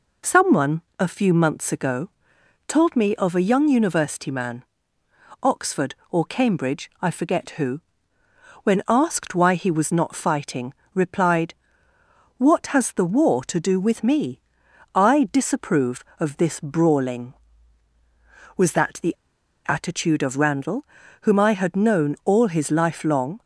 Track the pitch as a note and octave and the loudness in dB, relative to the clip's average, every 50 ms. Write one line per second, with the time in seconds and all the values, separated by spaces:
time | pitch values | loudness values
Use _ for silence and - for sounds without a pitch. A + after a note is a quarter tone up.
0 | _ _ _ _ - - - F4+ G4+ F#4+ C4+ E3 C#3 C#3+ D#3 E3 _ _ _ - | _ _ _ _ -8 2 2 4 6 6 4 4 4 0 0 -2 _ _ _ -4
1 | F#3+ E3+ - - G3+ F#3+ F3 E3 E3 D#3 - - - - D#3 - - C3+ B2+ B2 | -4 -4 -2 0 2 4 4 4 4 2 0 -2 -6 -8 -6 -4 -4 -4 -4 -4
2 | D#3 - _ _ _ _ _ _ _ _ _ _ _ - - D4 E4 E4+ - B3 | -8 -10 _ _ _ _ _ _ _ _ _ _ _ -2 2 2 2 2 2 0
3 | G#3 G3+ G#3 - G3+ F3+ E3+ F3+ F#3 G3 B3 C4+ D4+ D4+ C4+ A#3+ A3 F#3+ E3 E3+ | 0 0 0 0 -2 0 0 0 0 2 2 2 4 4 4 2 2 2 2 0
4 | D3+ D3 - - - - C3+ C3 B2 B2 A#2 A#2+ _ _ _ _ _ _ _ _ | 0 -2 -4 -10 -8 -6 -6 -6 -6 -6 -8 -12 _ _ _ _ _ _ _ _
5 | _ _ _ _ _ - - _ - C4+ - _ - - - - C#3+ B2+ - _ | _ _ _ _ _ -20 -18 _ -2 -2 -2 _ -6 -8 -4 -4 -4 -6 -6 _
6 | _ _ - F3 D#3+ _ - - C4 A#3+ F#3 C#3+ C3+ B2+ D3 - - - _ _ | _ _ -2 -2 -2 _ -2 -2 0 0 0 -2 -2 -4 -4 -6 -8 -20 _ _
7 | - E3+ - - E3+ - F#3+ E3+ - - - - D3+ B2+ B2+ D#3 _ _ _ _ | -4 -4 -4 -4 -4 -4 -4 -4 -4 -8 -6 -6 -4 -4 -4 -8 _ _ _ _
8 | _ _ _ _ _ _ _ _ _ - - - _ A3 F#3+ G3 - - A3+ B3 | _ _ _ _ _ _ _ _ _ -20 -20 -4 _ 0 0 2 2 2 2 2
9 | D#4 E4+ - - - - - F3 F3 F3+ F#3 E3 - G3 D#3 D#3 D3+ - E3+ E3+ | 2 0 -2 -8 -10 -6 0 2 2 2 2 0 -2 -2 0 0 -2 0 0 0
10 | D#3+ - - - - F#3 D#3 C#3+ C#3 - - C3 B2 B2 - _ _ _ _ F#3 | 0 -2 -6 -4 -2 -2 -2 -2 -4 -8 -10 -10 -10 -10 -14 _ _ _ _ -4
11 | F#3 - - - F#3 F3 E3+ E3 E3 - - _ _ _ _ _ _ _ _ _ | -4 -2 0 0 2 2 2 0 -2 -4 -8 _ _ _ _ _ _ _ _ _
12 | _ _ _ _ _ _ _ _ B3 D4 E4 - - - - C#4 A#3 - - - | _ _ _ _ _ _ _ _ 4 4 4 4 0 0 0 0 0 0 -2 -2
13 | F#3 E3 G3 C4+ D#4+ B3+ C3 B2 B2 - - F3 D#3 G3 F#3 F#3 F#3 A3+ A3+ - | -2 0 2 2 2 2 2 0 -2 -4 -6 -2 0 0 0 0 0 -2 -2 0
14 | - A3+ D4 D4+ G3+ B2+ B2 _ _ _ _ _ _ _ _ _ - _ - F#3+ | 0 0 0 0 -2 -6 -8 _ _ _ _ _ _ _ _ _ -20 _ 2 4
15 | F#3+ A3 C4 D4+ C4+ F3+ - C4+ A#3+ - - - - - F#3+ D3 C3 B2 B2 - | 4 6 6 4 2 2 0 -2 0 0 -4 -6 -2 0 0 0 0 0 -4 -8
16 | - _ _ _ E3+ D3 C#3 - F3 D#3+ - - - C#3+ C3+ E3 E3 E3 D3+ C#3 | -14 _ _ _ -4 -4 0 0 -2 -2 -2 -6 -12 -6 0 2 4 4 4 2
17 | C3 B2+ B2 A#2+ A#2+ B2+ - _ _ _ _ _ _ _ _ _ _ _ _ _ | 0 -2 -6 -8 -10 -14 -16 _ _ _ _ _ _ _ _ _ _ _ _ _
18 | _ _ _ _ _ _ _ - - - - - F#3 E3 - E3 D3+ - - - | _ _ _ _ _ _ _ -20 -20 -14 -2 0 0 2 2 0 -2 -2 -4 -6
19 | - E3+ - _ _ _ _ _ _ _ _ _ _ - - D3 - - E3+ - | -6 -6 -6 _ _ _ _ _ _ _ _ _ _ -6 -6 -4 -6 -8 -8 -4
20 | - F3 D#3 C#3+ D3 C3 B2 C#3 D3+ D3+ C#3+ C#3 C3+ D#3 F#3+ C#4 - _ _ - | -2 -2 0 0 -2 -4 0 0 0 0 0 -2 -4 -6 -8 -8 -8 _ _ -20
21 | - - - _ - A3 G3 G3+ G3+ G#3+ A3 F#3 F#3+ F3 - F#3+ G#3 A3+ G#3+ E3+ | -20 -20 -20 _ 0 2 2 4 4 2 0 0 -2 -4 -2 0 0 2 2 2
22 | D3 D3 D3 _ _ - G3 A3 A#3+ G3+ E3 E3 C#3+ - D3+ D#3+ E3 E3+ D#3 - | 0 -2 -4 _ _ 0 2 2 2 2 0 -4 -2 0 0 0 0 0 -2 -4
23 | - D#3 D3+ C3+ B2+ C3 F#3 A#3+ _ | -2 -2 0 0 -2 -4 -8 -12 _